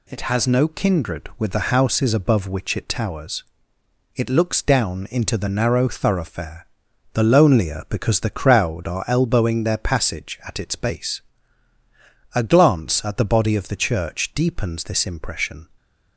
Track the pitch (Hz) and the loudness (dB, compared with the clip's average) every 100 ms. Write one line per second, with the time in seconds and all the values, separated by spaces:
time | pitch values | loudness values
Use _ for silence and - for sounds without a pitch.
0 | _ 139 - 123 123 123 156 - 196 180 | _ -10 -4 -2 2 2 0 0 0 2
1 | 110 78 - - 107 104 - 127 131 - | 0 -6 -10 -6 -2 -2 0 2 2 0
2 | 131 107 95 110 95 95 - - - - | 0 0 0 0 0 -6 -4 -8 -6 -6
3 | 107 78 78 - _ _ _ _ _ _ | -4 -6 -10 -12 _ _ _ _ _ _
4 | _ - 127 131 175 - - 135 101 90 | _ -8 0 0 0 -2 2 2 2 -4
5 | 95 123 110 107 101 101 117 123 127 - | -4 -2 0 0 -2 0 2 2 0 0
6 | 120 92 82 - 80 80 _ _ _ _ | 0 0 -4 -10 -10 -12 _ _ _ _
7 | _ - 110 131 156 127 82 73 - 101 | _ 0 4 6 8 6 2 -6 -6 -4
8 | - 107 110 - 135 120 85 82 85 92 | -2 -2 -2 0 4 6 4 -4 -6 -6
9 | 104 123 123 120 113 113 110 110 - 131 | -2 0 2 2 2 0 -2 -2 -2 -2
10 | - 78 - - - - 90 - 82 80 | -2 -6 -12 -14 -10 -10 -8 -6 -4 -6
11 | - - _ _ _ _ _ _ _ _ | -8 -10 _ _ _ _ _ _ _ _
12 | _ _ _ 123 110 170 165 85 80 - | _ _ _ -4 4 6 6 4 -4 -4
13 | 104 - 101 113 107 107 - 104 - 110 | -4 -2 2 2 2 -2 -4 -6 -2 -2
14 | 85 - - - 170 - 92 82 - - | -4 -6 -6 -2 -2 -2 -4 -6 -6 -4
15 | - 82 - 82 - 76 80 _ _ _ | -4 -6 -8 -6 -8 -8 -20 _ _ _
16 | _ | _